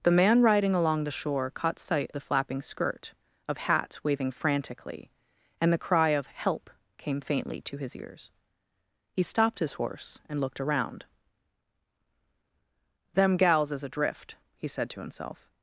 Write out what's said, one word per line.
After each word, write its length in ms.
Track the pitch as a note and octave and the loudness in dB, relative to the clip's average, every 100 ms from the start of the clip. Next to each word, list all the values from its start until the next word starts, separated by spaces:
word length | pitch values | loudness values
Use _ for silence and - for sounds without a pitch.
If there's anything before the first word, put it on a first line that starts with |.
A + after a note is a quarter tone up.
The 80 | F3 | 6
man 300 | F3 F#3+ A#3+ | 6 6 6
riding 320 | A#3+ G#3 G3 | 6 6 4
along 300 | F#3 E3 D#3 | 2 2 2
the 80 | D3 | -2
shore 400 | - D3+ C#3+ C3 | -4 -2 -2 -2
caught 260 | - E3 - | -2 -4 -4
sight 340 | - D#3 C#3 | -2 -2 -2
the 80 | C#3+ | -8
flapping 400 | - C#3 C3+ C3+ | -2 -2 -2 -6
skirt, 540 | - - E3 - - _ _ _ - | -6 -4 -4 -4 -14 _ _ _ -8
of 80 | C#3+ | -6
hats 480 | - D#3 - - | 0 0 -2 -6
waving 280 | D3+ C#3+ C3 | -2 0 -2
frantically, 800 | - D#3 C#3+ - - - - - _ _ _ _ _ | -2 0 0 -2 -10 -10 -12 -14 _ _ _ _ _
and 100 | E3 | 2
the 120 | E3+ | 2
cry 260 | - E3+ D#3+ | 2 2 4
of 160 | D3 C#3+ | 2 -2
"help" 420 | - G3+ D#3+ - _ _ - | -4 -2 -2 -8 _ _ -10
came 240 | - C#3 | -6 -6
faintly 400 | - C#3 - - | -2 -2 -2 -8
to 160 | - C#3+ | -8 -8
his 180 | C3 - | -8 -10
ears. 340 | - - - _ _ _ _ _ _ _ _ | -14 -16 -20 _ _ _ _ _ _ _ _
He 100 | - | -2
stopped 380 | F3 - A3+ - | 0 2 0 0
his 140 | D#3 | -4
horse 440 | - A#2+ - - - - | -2 -6 -6 -14 -16 -8
and 120 | D3 | -4
looked 200 | C3+ - | -4 -4
around. 460 | C3+ D3 - - - _ _ _ _ _ _ _ _ _ _ _ _ _ _ _ _ _ _ _ _ | -2 0 -2 -8 -18 _ _ _ _ _ _ _ _ _ _ _ _ _ _ _ _ _ _ _ _
"Them 240 | - F#3+ F#3 | 2 4 4
gals 340 | F3+ D#3 D3 | 4 4 2
is 100 | C#3+ | -4
adrift," 540 | C#3 - D3 - - - _ | -6 -2 -2 -4 -18 -20 _
he 140 | _ D3+ | _ -8
said 220 | - A#2+ | -4 -6
to 100 | - | -6
himself. 500 | D2 - - - _ _ | -10 -10 -12 -12 _ _